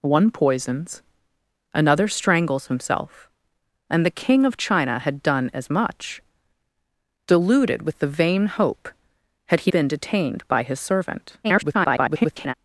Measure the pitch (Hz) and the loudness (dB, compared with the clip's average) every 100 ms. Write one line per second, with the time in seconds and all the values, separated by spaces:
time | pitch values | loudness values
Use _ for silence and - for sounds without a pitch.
0 | 143 151 220 - 143 131 127 131 170 - | 2 4 2 4 2 2 -2 -6 -8 -16
1 | _ _ _ _ _ _ _ - 151 151 | _ _ _ _ _ _ _ 0 2 4
2 | 208 - - 170 165 139 - 127 - - | 2 -2 2 2 0 -4 -4 -6 -4 -6
3 | - - - _ _ _ _ _ _ 165 | -6 -14 -20 _ _ _ _ _ _ 0
4 | 170 - - 269 269 - - 190 131 120 | 0 -2 2 2 2 -2 0 0 0 -2
5 | 143 139 - 139 127 - - 165 233 - | -4 -2 0 0 -2 -6 -4 -2 -2 -6
6 | - - _ _ _ _ _ _ _ _ | -14 -14 _ _ _ _ _ _ _ _
7 | _ _ - 175 180 269 262 - 156 - | _ _ 2 2 4 2 2 -2 -6 -4
8 | 147 147 165 185 202 - 165 - - _ | -6 0 0 2 -2 0 -2 -2 -12 _
9 | _ _ _ _ - 165 - 175 139 151 | _ _ _ _ -2 0 2 0 0 -4
10 | - 208 143 - - 123 127 135 - 190 | -4 -2 -2 -6 -2 -2 -2 -8 -2 -2
11 | - - - - 220 190 - 202 170 123 | -2 -10 -16 -8 0 0 2 0 0 0
12 | 127 156 - - 135 127 | 0 0 -2 -2 -6 -4